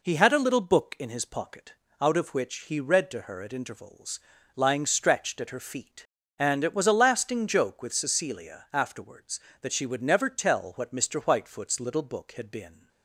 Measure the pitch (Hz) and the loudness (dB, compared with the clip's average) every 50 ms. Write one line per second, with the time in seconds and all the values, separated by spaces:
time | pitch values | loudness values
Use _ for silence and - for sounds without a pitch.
0 | _ 180 165 143 196 233 285 294 262 254 254 247 190 175 190 151 - _ - _ | _ -2 4 6 6 6 6 4 2 2 2 2 4 4 4 4 4 _ -10 _
1 | 139 113 117 120 - _ - 120 110 _ - - _ - - _ _ _ _ _ | -8 -8 -6 -8 -8 _ -6 -8 -8 _ -14 -20 _ -20 -20 _ _ _ _ _
2 | 139 151 156 170 160 - - 135 127 - - - - - 156 147 135 131 175 190 | 0 2 2 2 -2 -2 -4 -4 -4 -4 -8 -14 -8 -6 -6 -6 0 4 4 4
3 | 185 185 - 113 - - 98 90 98 104 127 127 123 - 110 - 98 95 90 _ | 4 0 -10 -12 -10 -10 -10 -10 -10 -8 -8 -8 -8 -8 -12 -16 -18 -20 -20 _
4 | - - - - _ _ _ _ _ _ _ 131 131 135 143 143 147 - - - | -12 -12 -12 -12 _ _ _ _ _ _ _ 2 2 2 2 2 0 0 -2 2
5 | - 175 139 - - - - - 120 - 131 127 - - - 139 - _ _ - | 4 2 2 2 0 -10 -8 -8 -10 -10 -10 -14 -12 -12 -12 -14 -14 _ _ -20
6 | - _ _ _ _ _ _ _ 143 143 143 139 151 165 - 202 175 214 214 214 | -20 _ _ _ _ _ _ _ 2 2 2 2 0 0 0 2 4 4 6 6
7 | 247 262 247 - - - 254 240 220 202 - 185 123 98 - - - 117 - - | 6 4 4 2 -2 -4 -4 -4 -2 2 2 2 2 2 -2 -10 -10 -6 -4 -4
8 | - 135 - - 170 143 107 87 82 80 78 82 - _ - 143 127 - - - | -2 0 -2 -2 -2 -4 -8 -8 -10 -16 -18 -20 -16 _ -2 -2 -2 -2 -6 -16
9 | 98 113 123 113 _ - - - - - - _ - 131 - - 143 120 127 113 | -16 -16 -20 -20 _ -12 -12 -12 -12 -20 -20 _ -8 -4 -4 -4 -4 -4 -6 -4
10 | 120 139 170 202 269 262 - - - 185 135 104 90 87 - - 123 - - 127 | 0 2 2 2 2 -2 -4 -2 0 0 0 0 -2 -10 -8 -8 -8 -6 -2 -2
11 | 120 - - 151 - - 143 110 - - - - 101 - - - 123 123 123 156 | -2 -2 -2 -2 2 2 2 2 0 -8 -12 -12 -6 -6 -6 -4 -4 -2 -2 -4
12 | 147 123 123 92 - - - - 113 104 - 110 95 82 80 78 _ _ _ _ | -4 -4 -10 -12 -12 -12 -14 -14 -14 -10 -12 -14 -14 -14 -20 _ _ _ _ _